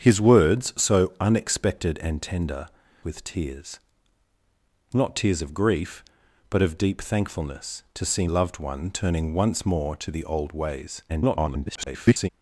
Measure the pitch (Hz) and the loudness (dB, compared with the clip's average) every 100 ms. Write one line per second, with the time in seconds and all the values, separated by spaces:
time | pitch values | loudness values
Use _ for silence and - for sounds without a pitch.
0 | 127 101 110 120 78 113 - - - 101 | 6 6 8 8 8 2 -2 -4 2 4
1 | 92 - 98 110 - - 104 - 87 76 | 4 0 2 2 0 -2 -2 0 -4 -2
2 | 82 78 - 92 82 69 - _ _ _ | -4 -4 -4 -4 -4 -6 -12 _ _ _
3 | 85 - - 95 73 67 - - _ _ | -12 -10 -8 -6 -6 -8 -16 -20 _ _
4 | _ _ _ _ _ _ _ _ _ 123 | _ _ _ _ _ _ _ _ _ 0
5 | 135 - 107 85 73 78 104 82 87 - | 0 0 0 0 -4 0 2 2 -2 -12
6 | _ _ _ _ _ 101 92 80 98 95 | _ _ _ _ _ 0 0 2 -2 -2
7 | - 104 98 - 73 69 - - _ - | -4 -2 -2 -4 -8 -8 -14 -16 _ -8
8 | 92 - 87 85 90 - 71 69 87 - | -4 -2 0 2 0 -4 -8 -6 -6 -4
9 | 92 82 80 82 107 113 101 85 73 76 | 0 0 0 0 0 0 -2 -2 -2 -6
10 | - 80 78 78 73 78 78 69 69 - | -8 -8 -4 -4 -4 -6 -6 -6 -10 -16
11 | _ 80 127 - 78 69 71 - - 65 | _ 0 0 0 -2 -2 -8 -10 -10 0
12 | - - 98 _ | 2 2 -2 _